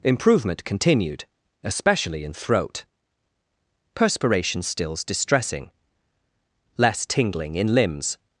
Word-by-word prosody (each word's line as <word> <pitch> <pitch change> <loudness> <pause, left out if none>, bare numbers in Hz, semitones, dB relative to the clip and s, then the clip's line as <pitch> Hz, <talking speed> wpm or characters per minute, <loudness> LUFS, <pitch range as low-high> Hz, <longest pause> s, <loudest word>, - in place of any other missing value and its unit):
Improvement 130 - +3
continued, 100 - +1 0.4
especially 95 - 0
in 75 0 -9
throat. - - -2 1.1
Perspiration 110 - +1
stills 80 -2 -4
distressing. - - -1 1.1
Less - - +2
tingling 85 - -2
in 110 +5 +1
limbs. 80 - +1
95 Hz, 85 wpm, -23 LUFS, 80-130 Hz, 1.1 s, Improvement